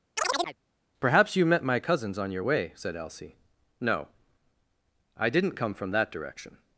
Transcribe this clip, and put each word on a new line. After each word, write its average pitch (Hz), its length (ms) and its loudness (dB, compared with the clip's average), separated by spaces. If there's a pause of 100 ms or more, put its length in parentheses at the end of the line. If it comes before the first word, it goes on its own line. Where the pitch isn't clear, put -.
(1000)
'Perhaps 170 360 4
you 185 80 6
met 165 180 4
my 127 160 0
cousins 117 400 -2
on 98 140 -4
your 92 120 -4
way,' 107 340 -2
said 87 200 -8
Elsie. 82 400 -12 (440)
'No. 101 280 -2 (1080)
I 113 140 0
didn't 180 220 0
come 107 220 -4
from 95 180 -6
that 107 200 0
direction. - 460 -12 (200)